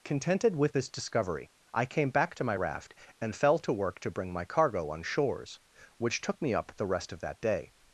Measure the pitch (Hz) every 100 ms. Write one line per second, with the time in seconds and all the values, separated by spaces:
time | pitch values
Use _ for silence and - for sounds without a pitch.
0 | - 143 170 190 233 160 147 139 120 -
1 | - 120 92 76 - _ _ 113 127 -
2 | 139 139 170 - 127 98 85 73 - -
3 | - - 113 - 143 156 - 110 95 -
4 | 110 92 92 90 90 - 156 98 76 78
5 | 82 - 139 87 - - _ - - _
6 | 117 - - - 147 95 - - 101 90
7 | - 85 80 71 110 95 62 _ -